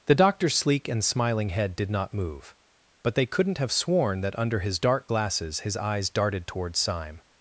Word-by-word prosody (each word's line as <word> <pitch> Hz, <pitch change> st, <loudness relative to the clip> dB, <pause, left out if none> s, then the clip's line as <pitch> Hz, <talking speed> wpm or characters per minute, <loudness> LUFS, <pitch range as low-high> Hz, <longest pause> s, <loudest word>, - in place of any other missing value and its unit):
The 145 Hz, -, +7 dB
Doctor's 190 Hz, -5 st, +5 dB
sleek 140 Hz, -1 st, +2 dB
and 115 Hz, -3 st, -2 dB
smiling 115 Hz, -3 st, +1 dB
head 100 Hz, -1 st, -2 dB
did 100 Hz, +1 st, -3 dB
not 100 Hz, -2 st, -3 dB
move, 85 Hz, -9 st, -7 dB, 0.5 s
but 120 Hz, -2 st, -1 dB
they 135 Hz, -, +4 dB
couldn't 190 Hz, +8 st, 0 dB
have 130 Hz, -4 st, -2 dB
sworn 170 Hz, -, +2 dB
that 100 Hz, +2 st, -4 dB
under 115 Hz, -1 st, 0 dB
his 95 Hz, -2 st, -2 dB
dark 125 Hz, +6 st, +1 dB
glasses 95 Hz, -9 st, -1 dB
his 105 Hz, -2 st, -3 dB
eyes 105 Hz, -2 st, -2 dB
darted 105 Hz, -4 st, -1 dB
towards 90 Hz, -4 st, -3 dB
Syme. 80 Hz, -1 st, -2 dB
105 Hz, 195 wpm, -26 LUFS, 95-125 Hz, 0.5 s, The